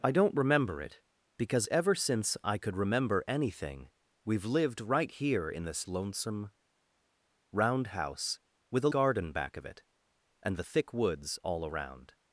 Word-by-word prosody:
I 135 Hz, -, +5 dB
don't 195 Hz, +7 st, +5 dB
remember 140 Hz, -1 st, +4 dB
it, -, -, -12 dB, 0.3 s
because 120 Hz, -1 st, +2 dB
ever 175 Hz, +5 st, +5 dB
since 120 Hz, -, +2 dB
I 105 Hz, 0 st, +1 dB
could 105 Hz, -2 st, -5 dB
remember 100 Hz, 0 st, +2 dB
anything 80 Hz, -, -3 dB, 0.4 s
we've 110 Hz, -2 st, 0 dB
lived 135 Hz, -1 st, +1 dB
right 135 Hz, +8 st, +2 dB
here 140 Hz, -1 st, 0 dB
in 85 Hz, -, -6 dB
this 80 Hz, +3 st, -3 dB
lonesome, 100 Hz, +3 st, -4 dB, 1.0 s
round 115 Hz, +4 st, +2 dB
house, 95 Hz, -3 st, -3 dB, 0.3 s
with 130 Hz, +3 st, +1 dB
a -, -, +7 dB
garden 135 Hz, -, +3 dB
back -, -, -4 dB
of -, -, -11 dB
it -, -, -14 dB, 0.6 s
and 95 Hz, -, -2 dB
the 90 Hz, -, -5 dB
thick 155 Hz, -, 0 dB
woods 80 Hz, -11 st, 0 dB
all 85 Hz, -3 st, -3 dB
around. 65 Hz, -5 st, -8 dB
110 Hz, 155 wpm, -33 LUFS, 95-135 Hz, 1.0 s, a